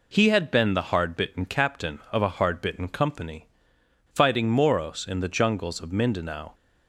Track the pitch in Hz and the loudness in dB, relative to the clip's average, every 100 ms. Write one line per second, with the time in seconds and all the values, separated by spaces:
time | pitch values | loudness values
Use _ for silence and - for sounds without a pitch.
0 | _ - 214 214 156 120 110 92 - 90 | _ 4 4 4 2 2 4 2 2 0
1 | 85 85 - - 90 - 139 - 80 73 | 0 -2 -4 -4 -4 0 -2 -2 -8 -8
2 | - 113 101 - 92 85 92 - 90 - | -6 -2 -2 0 -2 0 -6 -6 -8 -2
3 | 147 147 82 78 _ _ _ _ _ _ | -4 -4 -12 -12 _ _ _ _ _ _
4 | _ - 139 120 113 120 151 101 78 - | _ 2 2 4 2 4 4 2 -2 -8
5 | - 92 90 - 113 104 85 82 82 98 | -6 -4 -2 0 0 0 -6 -8 -4 -2
6 | 123 95 82 78 78 - _ _ | 0 -2 -6 -10 -12 -18 _ _